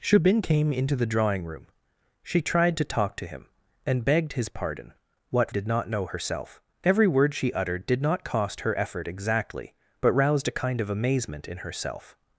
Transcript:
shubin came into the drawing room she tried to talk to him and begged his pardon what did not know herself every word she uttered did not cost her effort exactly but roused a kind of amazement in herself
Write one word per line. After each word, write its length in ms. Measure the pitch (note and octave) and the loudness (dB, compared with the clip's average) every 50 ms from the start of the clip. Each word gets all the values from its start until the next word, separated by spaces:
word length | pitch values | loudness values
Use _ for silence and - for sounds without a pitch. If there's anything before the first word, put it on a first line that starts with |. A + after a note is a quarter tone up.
| - | 4
shubin 380 | - - G3+ D#3 F3+ G#3+ A#3 | 6 4 6 6 6 4 4
came 320 | - - D#3 D3+ D3+ D3+ C3+ | 2 2 2 2 2 2 0
into 220 | A#2 C3+ C3+ D3 | 0 0 0 0
the 100 | B2 A#2+ | 0 0
drawing 400 | A2 A2 A2 A2 G#2 G2+ F#2+ E2+ | 0 2 2 2 2 0 -2 -4
room 220 | E2 D#2 C#2 - _ _ _ _ _ _ _ _ _ _ _ _ | -8 -10 -12 -14 _ _ _ _ _ _ _ _ _ _ _ _
she 180 | - - E3+ | -2 -2 -2
tried 340 | D3+ - - E3+ E3+ F3 E3 | 0 2 2 2 2 2 2
to 80 | - D3+ | 0 -4
talk 300 | - - A#2 G#2 G2 - | -2 0 0 0 0 -2
to 100 | - - | -8 -10
him 180 | E2 D2+ C2 - _ _ _ _ _ _ _ _ | -10 -10 -14 -14 _ _ _ _ _ _ _ _
and 200 | C3+ B2+ B2+ A#2 | -2 -2 0 2
begged 280 | C3+ D3 E3 D#3+ D3 - | 2 2 2 0 -2 -4
his 160 | C3+ A2+ - | -4 -4 -4
pardon 440 | _ - F#2 E2 D2+ - A#1 A1+ - _ _ _ _ _ _ _ | _ -6 -4 -4 -6 -8 -12 -18 -20 _ _ _ _ _ _ _
what 220 | - A#2+ A#2 - | 0 0 0 2
did 180 | - G#2 G2 | 0 -4 -2
not 220 | A2 A#2 A#2 - F2 | 0 -2 -2 -2 -2
know 160 | A2 G#2 F#2+ | -2 -4 -2
herself 560 | - - F2 - - E2+ D2+ A1+ - - - _ _ _ _ - | -4 -6 -8 -4 -4 -6 -6 -6 -10 -16 -20 _ _ _ _ 0
every 240 | F3 F#3+ G#3+ A3 | 2 4 6 4
word 260 | F#3+ C#3 C3 C#3 D3 C#3+ | 6 6 6 4 4 2
she 180 | - - B2 - | 0 -2 0 0
uttered 340 | F#2 F#2+ F2+ F2+ F2+ - | 0 -2 -2 -2 -4 0
did 120 | - B2+ C3 | 0 0 2
not 240 | C#3 D3+ E3+ - _ | 2 -2 -2 -2 _
cost 380 | - - A2+ G#2 G2 - - | -2 0 0 0 -2 -4 -4
her 160 | - A2+ G#2 | -2 -2 0
effort 300 | - G#2 - - F2+ E2 | 0 -4 -4 -4 -6 -6
exactly 680 | - F#2 G2 G2 G#2+ A2 A2+ - _ - C2+ A1+ - _ _ _ _ _ _ | -6 -8 -4 -2 0 0 0 -2 _ -8 -10 -10 -10 _ _ _ _ _ _
but 120 | - A#2+ F#2 | 2 2 4
roused 340 | C3+ C3+ D3 D3+ C#3+ - | 4 4 4 2 2 0
a 120 | - - - | -2 -4 -2
kind 220 | - B2+ B2+ A#2 | -4 -2 -2 -2
of 100 | G#2 G2+ | -2 -2
amazement 580 | G2+ G#2 A#2 B2 C3+ C3 - - D2+ D2 - - | -2 0 0 0 0 0 -2 -4 -8 -10 -10 -10
in 160 | F2+ F2+ - | -10 -8 -8
herself 500 | - - - - C2 G#1 G1+ - - - _ _ _ _ | -10 -8 -6 -6 -6 -6 -8 -14 -18 -20 _ _ _ _